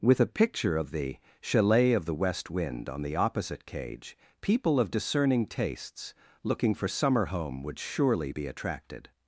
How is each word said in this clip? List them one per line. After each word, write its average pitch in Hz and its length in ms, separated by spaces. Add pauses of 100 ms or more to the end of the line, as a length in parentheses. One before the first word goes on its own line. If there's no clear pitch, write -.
With 123 160
a 120 60
picture 113 520
of 78 120
the 69 300 (220)
"Chalet 117 520
of 92 120
the 80 100
West 90 340
Wind" 71 400
on 71 140
the 73 120
opposite 95 520
cage, 60 500 (240)
people 170 380
of 104 100
discerning 127 560
tastes, - 720 (280)
looking 110 300
for 98 140
summer 123 380
home, 76 360
would 71 160
surely 98 540
be 71 180
attracted. 67 640 (180)